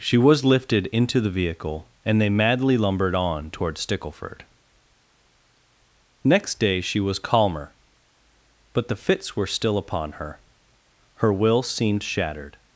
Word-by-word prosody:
She 120 - +3
was 145 +3 +6
lifted 130 -7 +3
into 120 +2 +1
the 105 - -1
vehicle, 85 -4 -5 0.2
and 110 0 +2
they 105 - +3
madly 120 +6 +3
lumbered 95 -4 0
on 85 -4 -2
toward - - -5
Stickleford. - - -7 1.8
Next - - +3
day 95 -4 +2
she 95 +4 -2
was 100 -1 -2
calmer; 95 -10 0 1.0
but - - -1
the - - -3
fits - - -2
were 100 - -1
still 105 +2 -1
upon 80 -5 -5
her; - - -12 0.8
her 110 - +3
will 110 +4 +3
seemed 110 -4 -1
shattered. 75 -9 -5
100 Hz, 135 wpm, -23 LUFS, 90-115 Hz, 1.8 s, was